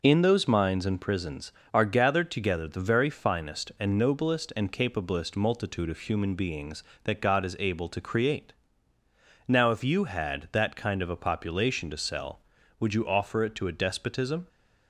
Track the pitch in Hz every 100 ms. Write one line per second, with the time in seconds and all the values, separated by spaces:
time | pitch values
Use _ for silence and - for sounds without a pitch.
0 | 139 156 180 196 139 107 95 92 95 92
1 | - 98 85 67 - _ _ 110 110 120
2 | 127 160 165 - 104 85 80 92 92 113
3 | 147 - 113 87 76 76 - - 101 101
4 | 123 143 160 160 - - 98 - 123 110
5 | 90 87 82 98 107 113 95 - 82 80
6 | - 107 101 90 90 78 73 78 - -
7 | - 101 101 98 92 - 98 85 85 -
8 | - 117 127 147 - _ _ _ _ _
9 | _ _ _ _ - 127 120 110 127 185
10 | 175 92 76 71 - 110 107 - 107 98
11 | 87 87 92 82 82 85 123 127 80 76
12 | - 71 67 - _ _ _ _ 113 107
13 | 98 98 - 110 110 - 92 82 92 -
14 | 120 - 131 160 180 _ _ _